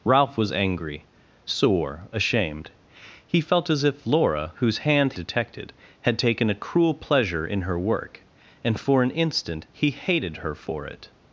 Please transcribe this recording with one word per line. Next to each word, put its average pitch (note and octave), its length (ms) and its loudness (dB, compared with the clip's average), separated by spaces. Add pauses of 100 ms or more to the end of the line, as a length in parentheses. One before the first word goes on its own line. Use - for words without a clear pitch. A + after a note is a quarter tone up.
Ralph C3 340 4
was G#2+ 140 2
angry, E2+ 560 -2 (380)
sore, E2+ 640 0
ashamed. F2+ 600 -2 (540)
He F3 160 2
felt F3 280 0
as D3 140 0
if C#3+ 220 -2
Laura, F2 500 0
whose A#2 240 0
hand C#3+ 340 2
detected, - 600 -6 (300)
had A#2 160 2
taken A#2 320 2
a G2+ 40 2
cruel E3 400 0
pleasure G2 520 0
in G2+ 160 -2
her F2 160 -2
work, - 460 -4 (380)
and A2+ 180 0
for C3+ 220 4
an B2 80 2
instant C3+ 600 -2
he - 180 0
hated B2+ 480 -4
her D#2 160 -6
for D2 320 -8
it. - 240 -16 (240)